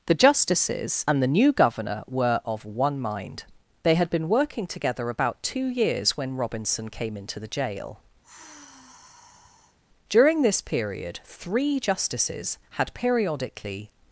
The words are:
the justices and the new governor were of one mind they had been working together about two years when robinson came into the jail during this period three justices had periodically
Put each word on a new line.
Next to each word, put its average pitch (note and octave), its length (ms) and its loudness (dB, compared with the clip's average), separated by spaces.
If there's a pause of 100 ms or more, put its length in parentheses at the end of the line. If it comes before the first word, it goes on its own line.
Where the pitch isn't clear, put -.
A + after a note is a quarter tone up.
the E3 80 6
justices - 920 2
and C#3+ 140 4
the B2+ 60 4
new A3 260 4
governor G#2+ 540 2
were B2 360 0
of A2 220 -6
one B2+ 340 -2
mind G2+ 440 -6 (400)
they E3 120 6
had E3+ 140 2
been D#3+ 200 -2
working A#3 360 0
together B2 440 -4
about A#2+ 340 -2
two C4 240 -2
years A#3 500 0
when C3 200 -4
robinson A2 520 -4
came A2+ 260 -6
into G2+ 240 -10
the G#2+ 80 -8
jail G#2 540 -6 (2000)
during D4 340 6
this G#3 180 2
period G2+ 680 -4
three C4+ 540 -2
justices - 760 -4 (140)
had - 200 -2
periodically C#3 1000 -2 (180)